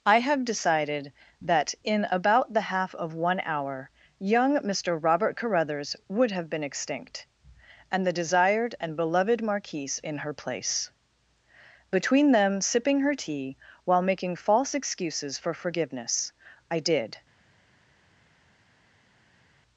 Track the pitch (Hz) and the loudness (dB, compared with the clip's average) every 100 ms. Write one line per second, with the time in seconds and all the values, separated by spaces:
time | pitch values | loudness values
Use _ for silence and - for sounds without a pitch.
0 | 208 226 247 285 240 208 175 156 147 147 | 6 4 4 0 0 0 2 2 2 -4
1 | 143 _ - _ 165 165 143 - - 214 | -6 _ -20 _ 0 2 2 -6 -2 0
2 | 202 185 196 233 285 220 175 185 185 - | 0 0 4 4 4 -2 0 -2 -4 -6
3 | 170 160 170 185 - 151 139 131 131 _ | -8 -2 0 0 -2 -4 -4 -8 -12 _
4 | _ _ 196 233 262 285 202 190 - 165 | _ _ 2 4 4 2 0 -4 -2 0
5 | 160 170 220 - 233 180 151 147 143 - | 2 2 2 -2 0 0 0 -4 -8 -12
6 | _ 202 254 190 165 160 143 - - 139 | _ 0 0 0 -4 -6 -6 -8 -8 -10
7 | - - - _ - - - - _ 190 | -10 -18 -18 _ -20 -20 -20 -20 _ 0
8 | 180 175 160 180 185 214 240 - 165 156 | 0 0 2 4 6 4 0 -4 -6 -2
9 | 165 175 190 240 220 202 - 156 139 - | 2 2 2 2 0 -2 -4 -8 -6 -6
10 | - 151 147 147 - 113 - - - _ | -6 -6 -6 -8 -6 -6 -4 -4 -6 _
11 | _ _ _ _ _ - - - _ 185 | _ _ _ _ _ -20 -20 -20 _ -2
12 | - 269 294 233 196 196 - 240 277 277 | 2 4 6 6 4 0 -2 0 2 2
13 | 277 277 - 147 135 - - - - 180 | 0 -2 -4 -6 -6 -10 -20 -8 2 2
14 | 185 190 185 170 - 214 269 285 - - | 2 -2 -4 -4 2 2 2 -4 -6 -6
15 | 170 - 143 131 175 156 180 170 147 127 | -4 -4 -8 -6 -6 -4 -4 -2 -4 -6
16 | 117 - - _ - - _ 165 151 151 | -6 -6 -6 _ -20 -20 _ -4 0 0
17 | 113 - _ _ _ _ _ _ _ _ | -2 -12 _ _ _ _ _ _ _ _
18 | _ _ _ _ _ _ _ _ _ _ | _ _ _ _ _ _ _ _ _ _
19 | _ _ _ _ _ _ _ | _ _ _ _ _ _ _